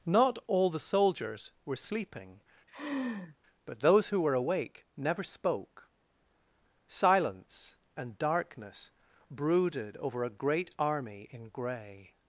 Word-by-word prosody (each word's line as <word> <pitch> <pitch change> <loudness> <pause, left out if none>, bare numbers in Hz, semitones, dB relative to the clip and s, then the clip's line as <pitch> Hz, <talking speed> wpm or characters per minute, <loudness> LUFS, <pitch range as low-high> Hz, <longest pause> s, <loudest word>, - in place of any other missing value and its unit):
Not 230 +7 +5
all 185 -3 +3
the 160 - -4
soldiers 190 - +1
were 135 - -5
sleeping, 125 - -6 1.3
but 115 - -12
those 200 +9 +7
who 200 -3 0
were 150 -4 +2
awake 125 -1 -2
never - - -1
spoke. - - -4 1.0
Silence 185 - +1 0.2
and 120 -5 -10
darkness 150 - -3 0.4
brooded 155 - 0
over 125 -3 -4
a 120 - -3
great 150 - -1
army 130 -9 -2
in 115 -3 -15
gray. 105 -7 -9
145 Hz, 110 wpm, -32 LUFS, 110-180 Hz, 1.3 s, those